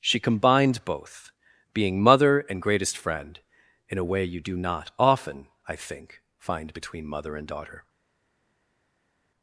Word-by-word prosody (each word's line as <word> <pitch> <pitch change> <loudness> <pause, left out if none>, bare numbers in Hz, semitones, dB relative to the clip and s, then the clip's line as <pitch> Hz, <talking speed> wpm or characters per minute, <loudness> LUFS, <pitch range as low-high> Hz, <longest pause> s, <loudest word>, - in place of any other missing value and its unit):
She 120 - +2
combined 130 +2 +3
both, - - -10 0.4
being 100 -3 -1
mother 140 +5 +7
and 95 -10 -8
greatest 105 0 0
friend 80 +1 -7 0.5
in 95 - -7
a 95 - -2
way 95 +2 -2
you 90 -1 -7
do 90 +3 -8
not 90 -3 -5
often, 125 - +2 0.2
I - - -7
think, - - -14 0.2
find 80 -3 -8
between 80 0 -12
mother 75 0 -9
and 75 0 -11
daughter." - - -12
95 Hz, 140 wpm, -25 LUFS, 80-120 Hz, 0.5 s, mother